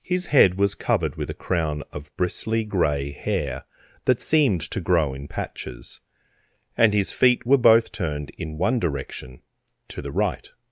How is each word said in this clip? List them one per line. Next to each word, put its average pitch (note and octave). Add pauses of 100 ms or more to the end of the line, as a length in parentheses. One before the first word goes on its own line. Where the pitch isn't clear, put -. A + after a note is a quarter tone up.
His F3+
head G2
was G2
covered E2+
with D2+
a -
crown D#2
of D2+
bristly A2
grey D2+
hair C#2+ (400)
that B2
seemed B2+
to F#2+
grow D#2+
in C#2
patches, - (760)
and A2
his G2+
feet B2
were C3
both A2+
turned D2
in D#2
one A2
direction C2+ (460)
to -
the C#2+
right. F2+ (220)